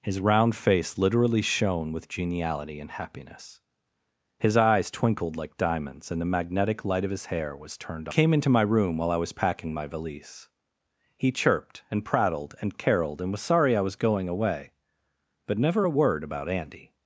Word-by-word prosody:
His 95 -2 -4
round 105 +3 +4
face 95 -6 +1
literally 115 +3 +3
shone 85 -8 0
with 80 0 -8
geniality 80 -4 -4
and 75 - -12
happiness. - - -13 0.8
His 110 +1 +3
eyes 110 -1 +5
twinkled 95 -9 -1
like - - -9
diamonds, 75 -3 -3
and 85 - -4
the 85 +2 -2
magnetic 95 +5 -1
light 95 -1 -1
of 100 - -4
his 95 - -6
hair 80 -5 -4
was 75 +2 -13
turned 80 -1 -10
came 160 0 +4
into 145 -2 +3
my 120 -3 +6
room 105 -6 +2
while 85 +1 -1
I 85 - +1
was 85 0 -3
packing 80 - -2
my 75 -1 -5
valise. 80 -1 -11 0.7
He 130 -1 +1
chirped, - - 0
and 105 0 -2
prattled, 75 -7 0
and - - -5
caroled, 80 0 0
and 90 +1 -3
was 105 - -5
sorry 155 -2 +4
I 100 - +1
was 95 0 -4
going 105 -5 0
away 90 +1 -2 0.8
but 105 - -2
never 170 - +3
a 180 - +3
word 150 0 +2
about - - -7
Andy. 90 -6 -6
95 Hz, 185 wpm, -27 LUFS, 80-110 Hz, 0.8 s, my